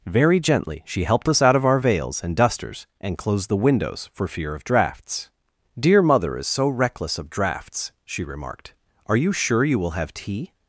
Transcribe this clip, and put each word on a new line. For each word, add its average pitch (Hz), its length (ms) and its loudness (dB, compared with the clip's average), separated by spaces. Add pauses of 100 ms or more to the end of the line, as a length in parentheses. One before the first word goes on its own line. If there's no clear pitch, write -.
Very 147 340 4
gently 127 460 -2
she - 180 -4
helped 113 260 2
us 156 120 2
out 131 140 6
of 135 100 2
our 135 140 4
veils 92 460 0
and 85 120 -4
dusters - 500 0 (140)
and 95 180 -4
closed 101 320 -2
the 104 60 2
windows 101 580 0
for 92 140 -4
fear 76 260 -6
of 73 100 -12
drafts. - 640 -2 (480)
"Dear 180 240 4
mother 95 360 2
is 69 100 -8
so 135 200 -2
reckless 123 500 -2
of 78 120 -10
drafts," - 640 -6 (120)
she - 200 -8
remarked. 71 500 -12 (320)
"Are 107 100 2
you 165 160 2
sure 123 320 0
you 143 140 0
will 85 140 -2
have 80 220 -6
tea?" 104 380 -8 (160)